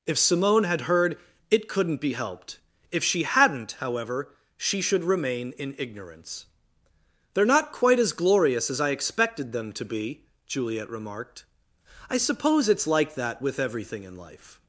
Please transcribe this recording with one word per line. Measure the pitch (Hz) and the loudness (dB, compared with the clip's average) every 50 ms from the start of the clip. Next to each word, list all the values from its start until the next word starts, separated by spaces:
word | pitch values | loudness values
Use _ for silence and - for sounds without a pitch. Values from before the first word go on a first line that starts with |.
| _ | _
If | - 151 | -2 0
Simone | - - - 180 170 190 202 214 220 208 | 2 2 2 4 4 4 4 4 4 4
had | 175 175 165 | 2 -2 -2
heard, | - 165 175 175 175 175 - - - _ _ _ _ _ | 0 2 2 4 4 2 0 -6 -14 _ _ _ _ _
it | 220 220 220 | 2 2 2
couldn't | - - 196 185 165 151 131 | -2 -2 -2 0 0 -2 -2
be | 147 143 120 | -2 -4 -4
helped. | 123 120 101 90 90 - - - - _ _ _ _ _ _ | -4 -6 -6 -8 -12 -14 -20 -20 -20 _ _ _ _ _ _
If | - 165 - | -4 -2 -2
she | - - 180 151 | -2 -2 -2 -2
hadn't, | - - 262 277 240 151 123 113 104 - | 0 4 4 4 4 4 -4 -10 -12 -10
however, | - 135 127 120 120 113 107 123 135 143 - _ _ _ _ _ | -8 -6 -4 -4 -4 -4 -4 -6 -6 -6 -8 _ _ _ _ _
she | _ - - - 196 | _ -6 -4 -2 -2
should | 180 - 202 180 165 | 0 0 0 0 2
remain | 175 190 180 147 127 123 120 123 123 - | 0 0 0 0 -2 -2 -4 -6 -8 -8
in | - 139 139 139 | -8 -8 -8 -6
ignorance. | - 139 120 107 101 95 87 80 80 82 - - - - _ _ _ _ _ _ _ _ _ _ _ _ _ _ _ _ _ _ | -8 -8 -8 -8 -14 -14 -14 -16 -18 -16 -14 -14 -14 -16 _ _ _ _ _ _ _ _ _ _ _ _ _ _ _ _ _ _
"They're | 190 208 | 2 4
not | 226 269 302 - - | 6 6 4 4 0
quite | - - 247 247 254 240 | -4 2 4 6 6 6
as | 233 196 | 4 0
glorious | - - 170 180 202 202 170 139 127 117 - - | 0 0 4 4 6 6 6 4 2 0 -2 -4
as | 135 127 | -2 -2
I | 147 143 | 0 0
expected | 139 - - - - - 226 226 226 - 135 120 | 0 -2 -4 -6 0 0 0 0 0 -8 -8 -6
them | 113 117 113 107 98 | -6 -6 -6 -6 -8
to | - 120 | -10 -8
be," | 95 113 107 107 117 151 - _ _ _ _ _ | -6 -4 -4 -4 -6 -8 -10 _ _ _ _ _
Juliet | - - 143 123 113 113 110 107 - | -6 -4 -2 -2 -2 -2 -4 -6 -8
remarked. | 117 110 107 107 101 107 123 - _ - - _ _ _ _ _ _ _ _ _ - - - - | -10 -10 -8 -8 -8 -10 -10 -12 _ -20 -20 _ _ _ _ _ _ _ _ _ -20 -20 -6 -2
"I | 269 | -2
suppose | 254 - - 254 - - 311 311 311 240 | 0 0 0 -2 2 2 4 4 4 4
it's | 208 202 - - | 4 2 2 2
like | 156 156 156 156 151 - | 2 2 2 2 0 -2
that | 131 123 120 117 - | -4 -4 -4 -4 -4
with | 127 139 135 - | -4 -4 -2 -2
everything | 135 120 113 117 101 - 117 104 98 | -4 -2 -4 -6 -6 -6 -10 -10 -10
in | 92 92 | -12 -14
life." | 90 87 78 76 - - - - _ _ | -16 -16 -18 -20 -20 -20 -20 -20 _ _